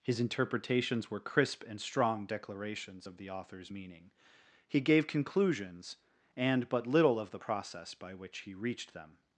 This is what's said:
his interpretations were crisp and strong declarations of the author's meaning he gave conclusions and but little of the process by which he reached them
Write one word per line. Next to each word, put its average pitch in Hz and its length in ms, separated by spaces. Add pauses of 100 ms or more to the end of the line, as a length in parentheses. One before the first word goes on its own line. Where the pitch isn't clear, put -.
his 117 160
interpretations 120 920
were 104 80
crisp - 480
and 107 120
strong 113 460
declarations 101 800
of 92 120
the 95 120
author's 92 420
meaning 92 420 (580)
he 147 120
gave 156 260
conclusions 139 920 (380)
and 127 340
but 120 180
little 135 320
of 104 120
the 101 80
process 95 580
by 90 200
which 92 260
he 101 140
reached 110 400
them 80 240 (200)